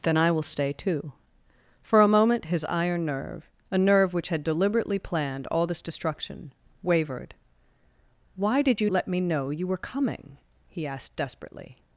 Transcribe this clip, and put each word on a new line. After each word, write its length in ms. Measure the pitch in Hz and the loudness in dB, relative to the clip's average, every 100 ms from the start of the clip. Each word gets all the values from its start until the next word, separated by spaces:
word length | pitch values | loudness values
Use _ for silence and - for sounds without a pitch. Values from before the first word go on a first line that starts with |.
"Then 140 | - 156 | 2 2
I 140 | 165 | 2
will 120 | 165 | 2
stay 300 | 151 - 139 | -2 -2 -2
too." 380 | 143 - 156 143 - _ _ _ _ _ _ | -2 -2 -4 -6 -16 _ _ _ _ _ _
For 180 | - 220 | 4 6
a 60 | 208 | 8
moment 380 | 214 226 233 | 6 4 2
his 200 | 156 165 | -2 -4
iron 400 | 160 170 175 175 | -2 -2 -2 -2
nerve 420 | 160 135 147 - - _ _ | -2 -4 -6 -10 -14 _ _
a 80 | 190 | 2
nerve 360 | 190 196 190 | 4 6 4
which 160 | 175 - | 0 -2
had 140 | 160 | -2
deliberately 540 | 147 156 196 220 - 196 | 0 0 2 0 -2 -4
planned 480 | - 165 143 135 - | -2 -2 -2 -4 -2
all 200 | 165 170 | 0 0
this 160 | 170 | -4
destruction 720 | - - 165 147 - 143 139 _ _ _ | -6 -6 -6 -6 -12 -12 -14 _ _ _
wavered. 540 | 180 170 151 127 127 - _ _ _ _ _ _ _ _ _ | 0 2 0 -8 -12 -20 _ _ _ _ _ _ _ _ _
"Why 280 | 185 202 262 | -4 0 2
did 180 | 269 226 | 2 2
you 100 | 208 | 2
let 180 | 190 - | 0 0
me 120 | 180 | -2
know 300 | 180 156 135 | 0 0 -2
you 180 | 151 180 | -4 -2
were 100 | 185 | -4
coming?" 600 | - 269 254 123 - 135 _ _ _ | -4 -2 -2 -4 -12 -20 _ _ _
he 200 | - 147 | -8 -6
asked 280 | 139 - - | -8 -8 -6
desperately. 600 | 139 - - 50 50 - _ | -6 -6 -14 -14 -18 -20 _